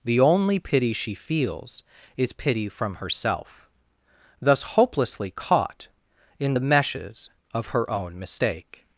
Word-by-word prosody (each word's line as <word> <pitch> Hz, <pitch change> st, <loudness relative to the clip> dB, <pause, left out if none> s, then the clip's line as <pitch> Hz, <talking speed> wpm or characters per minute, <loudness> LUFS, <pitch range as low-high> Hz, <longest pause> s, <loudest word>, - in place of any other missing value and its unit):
The 120 Hz, +1 st, +2 dB
only 195 Hz, +8 st, +5 dB
pity 130 Hz, -9 st, +1 dB
she 110 Hz, 0 st, -3 dB
feels 150 Hz, +4 st, -4 dB, 0.3 s
is 130 Hz, -1 st, 0 dB
pity 110 Hz, -7 st, -1 dB
from 100 Hz, -1 st, -5 dB
herself, -, -, -2 dB, 0.7 s
thus 140 Hz, +1 st, +5 dB
hopelessly 135 Hz, -, +2 dB
caught -, -, 0 dB, 0.5 s
in 140 Hz, -1 st, 0 dB
the 125 Hz, -, +1 dB
meshes 145 Hz, +1 st, +1 dB, 0.2 s
of 115 Hz, -1 st, -4 dB
her 120 Hz, -2 st, -1 dB
own 90 Hz, -3 st, -5 dB
mistake. 90 Hz, -1 st, -3 dB
125 Hz, 125 wpm, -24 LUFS, 110-145 Hz, 0.7 s, only